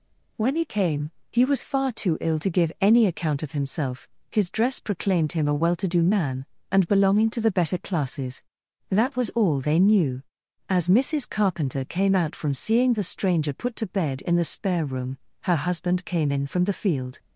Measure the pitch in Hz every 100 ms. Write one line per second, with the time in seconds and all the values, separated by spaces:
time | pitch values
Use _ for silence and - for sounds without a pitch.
0 | _ _ _ - 220 302 330 214 180 147
1 | 151 - - 226 254 277 - 277 269 -
2 | 185 160 165 156 190 180 165 - 202 233
3 | 208 - 160 143 151 143 139 - 135 127
4 | - - _ 220 185 - 240 - - 190
5 | 196 180 156 165 147 147 170 175 180 175
6 | 170 208 143 131 135 - _ 196 175 196
7 | 196 202 220 233 214 185 170 180 - 170
8 | 135 - 127 - _ _ _ _ _ 185
9 | 254 254 220 - 196 139 143 160 196 214
10 | 143 127 - _ _ _ - 185 175 208
11 | 277 302 - - 202 - 139 139 131 175
12 | 196 196 156 - 147 139 - 226 254 220
13 | 190 - 190 170 147 139 247 - 208 196
14 | 156 131 - 175 165 - 196 175 147 131
15 | 127 135 - _ - 160 160 180 175 180
16 | - 175 147 139 139 180 180 - 202 139
17 | 127 - _